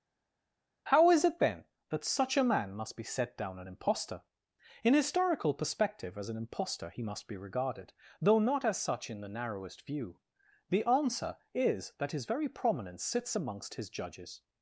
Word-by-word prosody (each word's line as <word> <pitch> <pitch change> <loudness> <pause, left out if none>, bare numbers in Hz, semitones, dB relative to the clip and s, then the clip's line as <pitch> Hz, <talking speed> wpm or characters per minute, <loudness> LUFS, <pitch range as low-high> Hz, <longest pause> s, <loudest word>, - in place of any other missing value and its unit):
How 325 +5 +10
is 345 0 +7
it 345 -1 +2
then - - +2 0.2
that - - -4
such 265 0 +2
a 270 - +6
man 100 - +2
must 110 +2 -7
be 115 - -8
set 120 +1 -3
down 95 -4 -6
an 90 0 -12
impostor? 95 - -2 0.6
In 235 +3 +6
historical 295 - +3
perspective 155 - -2
as 100 +1 -7
an 110 - -5
impostor 110 -6 -5
he 120 - -10
must 105 -3 -6
be 100 -4 -8
regarded, 125 +7 -4 0.3
though 215 +3 +7
not 255 +3 +2
as 215 -4 +3
such 120 -4 -2
in 105 -2 -8
the 100 - -10
narrowest 105 -4 -7
view. 135 -11 -6 0.5
The 195 +4 +2
answer 250 0 +2 0.2
is 245 -2 0
that 145 0 -2
his 140 -6 -4
very 285 - -1
prominence 120 - -2
sits 240 -2 -1
amongst 105 - -5
his - - -7
judges. - - -9
145 Hz, 175 wpm, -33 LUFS, -, 0.6 s, How